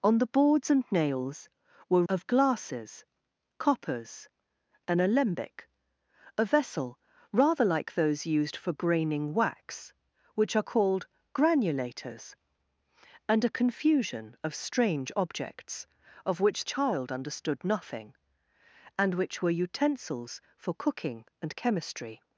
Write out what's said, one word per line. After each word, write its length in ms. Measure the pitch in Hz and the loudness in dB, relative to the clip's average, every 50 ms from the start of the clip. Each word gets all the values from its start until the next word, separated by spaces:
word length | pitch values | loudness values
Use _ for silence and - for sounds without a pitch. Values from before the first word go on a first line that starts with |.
| - | 4
On 140 | 208 226 | 4 4
the 100 | 226 247 | 4 2
boards 440 | - - 269 285 294 302 302 - - | 2 4 4 4 6 4 2 4 2
and 120 | 294 269 247 _ | 2 2 2 _
nails 580 | - 170 156 147 135 131 127 135 143 - - _ _ _ _ _ _ - - | 0 2 2 2 0 -2 -4 -6 -8 -12 -20 _ _ _ _ _ _ -20 -2
were 160 | _ 180 180 175 - | _ 2 2 4 2
of 180 | 190 175 - | 0 -4 -2
glasses, 800 | - 240 262 277 269 240 208 - - 139 120 110 - - - - _ _ _ _ _ _ _ _ _ _ _ | 0 2 4 4 4 2 0 -4 -10 -10 -10 -10 -12 -18 -20 -20 _ _ _ _ _ _ _ _ _ _ _
coppers, 680 | - 285 269 - - - 135 117 113 - - - - _ _ _ _ _ _ _ _ _ _ _ _ - | 0 0 0 2 -2 -4 -4 -4 -6 -10 -16 -20 -20 _ _ _ _ _ _ _ _ _ _ _ _ 0
an 100 | 175 175 | 2 2
alembic, 720 | 185 190 220 277 277 214 175 - 113 - _ - - _ _ _ _ _ _ _ _ _ _ _ - - _ - | 4 4 4 2 2 0 -2 -4 -6 -8 _ -20 -20 _ _ _ _ _ _ _ _ _ _ _ -20 -6 _ -2
a 60 | 226 | 0
vessel 540 | 202 - 302 269 - - 165 135 123 123 _ _ _ _ _ _ _ | 4 2 2 2 0 -4 -4 -6 -6 -8 _ _ _ _ _ _ _
rather 340 | - 208 277 311 330 - 247 | 2 4 4 4 4 4 2
like 280 | 190 165 156 - - | 2 2 0 -2 -4
those 320 | - - 160 151 147 147 - | 0 0 2 2 0 0 -2
used 320 | 165 156 151 147 151 - | 0 2 2 2 0 -4
for 160 | - - 185 | -6 -6 -6
graining 600 | 151 - - 170 170 165 160 156 151 147 147 147 151 | -4 -2 0 2 2 2 2 0 0 0 -2 -2 0
wax, 580 | 220 233 156 - _ _ - - - - - _ _ _ _ _ _ _ _ | 0 0 0 -2 _ _ -16 -16 -16 -16 -20 _ _ _ _ _ _ _ _
which 240 | _ - 214 - - | _ 0 0 2 2
are 60 | 220 | 0
called 440 | 202 - - 240 202 190 190 190 - _ _ _ _ _ _ | 0 2 2 2 2 4 2 -2 -4 _ _ _ _ _ _
granulators, 1000 | - 285 330 339 285 226 175 143 135 127 123 117 - - 127 113 113 - - - _ _ _ _ _ _ _ _ _ _ _ _ _ - - - - _ - | 2 2 4 4 4 2 2 0 -2 -4 -4 -8 -10 -12 -12 -12 -12 -18 -20 -20 _ _ _ _ _ _ _ _ _ _ _ _ _ -20 -20 -20 -14 _ 0
and 160 | 220 220 233 | 2 2 2
a 100 | 233 - | 0 0
confusion 840 | - 247 247 - - - 311 311 277 220 - - 113 110 110 123 _ | 0 0 0 0 2 2 4 4 4 2 -2 -6 -10 -12 -14 -14 _
of 120 | - 156 - | -6 -6 -6
strange 580 | - - - - 262 240 208 165 143 131 - - | -6 -10 -4 0 2 2 2 2 -2 -4 -4 -2
objects 680 | 208 185 170 - - 135 - - - - - - - - _ _ _ _ - - - _ | -2 -2 -2 -4 -8 -8 -8 -10 -16 -16 -14 -14 -14 -16 _ _ _ _ -20 -20 -8 _
of 160 | - 180 165 | -4 0 2
which 240 | 190 214 - - - - | 2 2 2 0 -8 -6
child 420 | - 269 285 269 196 139 127 120 | -4 -2 0 0 0 -2 -4 -4
understood 540 | 135 127 131 147 - - _ 160 143 - - | -6 -6 -6 -8 -10 -6 _ -4 -4 -2 -2
nothing, 500 | 180 214 190 - - - 113 107 110 - _ _ _ _ _ _ _ _ _ _ _ _ - - - _ - | -2 -2 -2 -4 -10 -12 -12 -12 -14 -20 _ _ _ _ _ _ _ _ _ _ _ _ -20 -20 -10 _ 0
and 160 | 196 190 180 | 0 2 2
which 260 | 180 185 - - - | 0 -2 -2 -2 -2
were 240 | 185 175 170 165 180 | 0 0 2 0 -2
utensils 760 | 175 - - 285 294 285 - - - 147 120 120 117 - - _ _ _ | -4 0 0 0 0 0 -2 -6 -8 -8 -8 -8 -10 -14 -16 _ _ _
for 200 | _ - 196 170 | _ -8 -8 -6
cooking 500 | _ - 302 - - - 147 117 113 - _ _ _ | _ -2 -2 -2 -2 -6 -6 -6 -8 -14 _ _ _
and 140 | - 156 - | -10 -10 -10
chemistry. 680 | - - 247 220 175 - - - - 127 113 110 - _ _ _ | -4 -2 -2 -2 -2 -4 -6 -12 -10 -10 -12 -12 -16 _ _ _